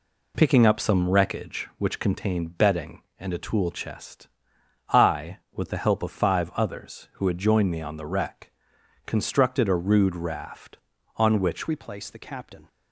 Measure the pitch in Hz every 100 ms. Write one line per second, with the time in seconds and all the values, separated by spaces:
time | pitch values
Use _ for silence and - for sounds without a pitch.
0 | _ _ _ - 156 127 113 107 - 95
1 | 90 98 98 - - - - _ 101 -
2 | 101 92 101 90 85 87 107 85 80 80
3 | _ _ 95 87 - 107 90 - 78 -
4 | - - - _ _ _ _ _ - 127
5 | 107 76 78 95 _ - 92 92 110 101
6 | 87 - 101 92 85 - 107 85 - -
7 | - _ 95 87 101 107 98 82 76 78
8 | 78 95 73 _ - _ _ _ _ _
9 | - 110 - - 127 - 104 90 90 104
10 | 98 87 82 76 73 - - - _ _
11 | _ - 110 107 92 - - 156 - 104
12 | - - - 135 - 90 85 _ _